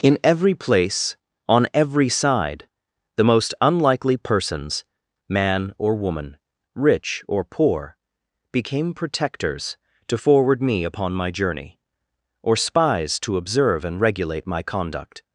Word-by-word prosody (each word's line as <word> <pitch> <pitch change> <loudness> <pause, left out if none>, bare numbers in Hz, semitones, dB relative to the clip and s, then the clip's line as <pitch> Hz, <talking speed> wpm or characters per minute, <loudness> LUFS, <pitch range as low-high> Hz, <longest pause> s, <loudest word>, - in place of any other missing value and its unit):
In 140 +1 +6
every 180 +4 +4
place, 90 - +1 0.3
on 120 +2 +6
every 145 -2 +3
side, 120 - 0 0.5
the 110 - +4
most 115 -2 +4
unlikely 135 -3 +3
persons, 85 - -2 0.4
man 95 0 0
or 105 +1 0
woman, 80 -9 -5 0.4
rich - - +1
or - - -1
poor, - - -1 0.6
became 140 +7 -2
protectors 165 -2 -4 0.3
to 120 - -1
forward 135 +2 +4
me 115 -10 0
upon 90 +1 -4
my 90 -1 -2
journey, 85 -6 -5 0.6
or 115 -1 +2
spies 145 - +2
to 95 - -2
observe 100 +2 +1
and 85 +1 -6
regulate 95 -8 -1
my 85 -3 -4
conduct. 85 -6 -7
105 Hz, 125 wpm, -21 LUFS, 90-135 Hz, 0.6 s, In